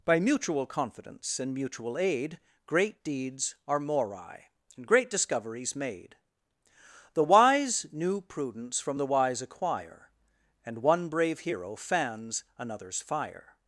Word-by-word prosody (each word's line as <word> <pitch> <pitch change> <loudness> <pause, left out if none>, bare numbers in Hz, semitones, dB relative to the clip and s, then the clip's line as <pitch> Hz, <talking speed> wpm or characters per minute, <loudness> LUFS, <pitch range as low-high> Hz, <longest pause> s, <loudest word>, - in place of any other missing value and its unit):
By 165 -1 +5
mutual 180 - +1
confidence - - -5
and 130 0 -4
mutual 120 -3 -6
aid, 175 -3 -1 0.3
Great 200 +7 +1
deeds 135 -2 -3
are 145 0 +1
mori, 140 -10 -4 0.3
and 125 -2 -15
great 250 - +6
discoveries 120 - -1
made; 140 -1 -8 1.0
The 155 -2 +4
wise 245 - +7
new 180 +6 -2
prudence 125 - -5
from 140 -1 -4
the 140 -1 -1
wise 130 -2 +2
acquire, 130 - -6 0.5
And 115 0 -10
one 170 +3 +4
brave 165 0 0
hero 170 - -5
fans 110 0 -2
another's 105 -6 -6
fire." - - -6
145 Hz, 125 wpm, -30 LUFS, 125-175 Hz, 1.0 s, wise